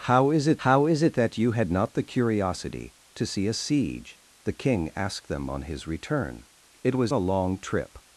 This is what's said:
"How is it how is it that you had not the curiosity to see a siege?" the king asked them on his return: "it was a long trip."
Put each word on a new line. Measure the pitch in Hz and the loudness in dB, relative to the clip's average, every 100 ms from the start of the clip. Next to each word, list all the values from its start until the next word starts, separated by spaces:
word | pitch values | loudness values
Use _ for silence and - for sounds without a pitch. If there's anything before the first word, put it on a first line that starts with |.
"How | - 127 139 | 4 4 6
is | 156 143 | 4 2
it | 151 | 2
how | 127 135 151 | 4 4 4
is | 156 | 4
it | 127 127 | 2 2
that | 113 - | 0 2
you | 117 | 2
had | 110 98 | 2 2
not | 90 110 - | 0 0 -2
the | |
curiosity | - 131 117 107 92 90 73 60 58 _ _ - | -4 0 2 2 0 -2 -8 -10 -14 _ _ -6
to | 113 | -4
see | - 98 | -2 -2
a | |
siege?" | 110 - 147 90 60 - - _ _ - | -4 -2 0 0 -6 -12 -20 _ _ -8
the | |
king | - 139 110 80 - | -2 0 0 -2 -4
asked | 101 - - | -6 -8 -8
them | 73 67 | -6 -4
on | 69 | -6
his | 71 71 78 | -6 -10 -8
return: | 80 - 151 78 58 - _ _ _ | -8 -4 -4 -4 -10 -18 _ _ _
"it | 165 131 | -2 0
was | 117 | 0
a | 127 90 | 0 0
long | 95 92 92 | 2 0 -2
trip." | - 98 - - _ | -4 -4 -4 -14 _